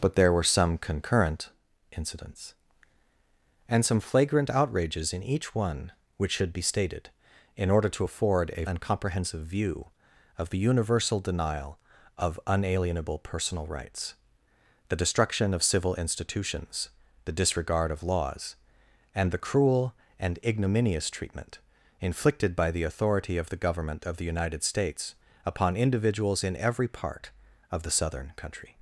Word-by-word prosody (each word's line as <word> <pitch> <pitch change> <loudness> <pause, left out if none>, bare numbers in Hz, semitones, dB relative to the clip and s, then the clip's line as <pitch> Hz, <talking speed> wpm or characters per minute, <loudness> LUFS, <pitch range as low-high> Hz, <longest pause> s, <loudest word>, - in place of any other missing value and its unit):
But 95 - +3
there 90 -2 +8
were 85 -1 +3
some 85 -1 +5
concurrent 80 +2 0 0.4
incidents 80 -1 -9 1.1
and 115 -1 +5
some 110 -2 +4
flagrant 140 +6 +4
outrages 90 - +1
in 90 +1 -6
each 145 +8 -3
one 90 -11 -3 0.2
which 100 -1 -1
should 95 -3 0
be 90 +1 -6
stated, 85 - 0 0.5
in 95 -1 0
order 105 +1 +6
to 95 -1 -3
afford 90 -3 +1
a 80 - -3
and 90 0 -4
comprehensive 95 -5 -2
view 95 +5 -4 0.5
of 85 - -4
the 95 - -4
universal 115 -1 +3
denial 80 -6 -3 0.4
of 85 -2 -2
unalienable 90 -5 0
personal 85 -1 -4
rights, 75 -5 -7 0.7
the - - -1
destruction 100 -2 +3
of 85 - -2
civil 90 +1 +4
institutions, 85 -3 -3 0.4
the - - -5
disregard 85 -2 +2
of 75 - -7
laws, 90 0 -2 0.6
and 95 -2 +2
the 90 +1 -4
cruel 130 -3 +4 0.2
and 90 -3 -3
ignominious 105 -5 +2
treatment, - - -11 0.4
inflicted 95 - +1
by 85 -1 +2
the 85 0 -2
authority 100 +1 0
of 85 0 -3
the - - -8
Government 85 -2 -2
of 85 -2 -4
the 85 -1 -5
United 85 -2 -3
States - - -1 0.3
upon 90 -1 0
individuals 110 -5 +2
in 95 -2 -2
every 120 +4 +1
part - - -9 0.4
of 80 - -4
the 85 - -6
Southern 70 -4 +1
country. - - -13
90 Hz, 140 wpm, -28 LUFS, 85-105 Hz, 1.1 s, there